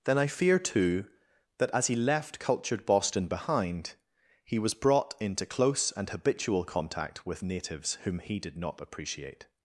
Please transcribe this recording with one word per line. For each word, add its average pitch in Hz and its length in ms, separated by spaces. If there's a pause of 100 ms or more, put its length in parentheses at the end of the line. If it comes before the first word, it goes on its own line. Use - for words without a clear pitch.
Then 135 120
I 143 100
fear, 180 320
too, 92 480 (520)
that - 140
as 120 140
he 123 80
left 139 440
cultured - 460
Boston 98 420
behind, 87 680 (480)
he 117 160
was 110 140
brought 139 480
into 101 240
close - 460
and 101 180
habitual 98 540
contact 80 640
with 87 180
natives 90 520 (100)
whom 90 140
he 104 200
did 82 180
not 85 240
appreciate. - 680 (180)